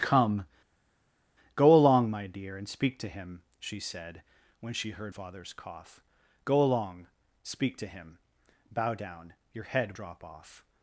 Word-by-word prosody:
"Come, 110 -7 +3 1.1
go 150 +2 +9
along, 130 -7 +7
my 105 -2 -7
dear, 95 0 -12
and 100 +1 -12
speak 130 +4 -3
to 110 - -8
him," 90 -2 -14 0.2
she 105 - -9
said, 85 -3 -10 0.4
when 115 +1 -10
she 110 -2 -5
heard 105 -2 -12
father's 95 -2 -14
cough. - - -17 0.4
"Go 140 +2 +4
along, 105 -10 -1 0.3
speak 130 -2 -4
to 110 - -8
him; 85 -3 -18 0.5
bow 115 0 -2
down, 85 -4 -14 0.2
your - - -12
head - - -3
drop - - -15
off." - - -19
105 Hz, 150 wpm, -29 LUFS, 90-120 Hz, 1.1 s, go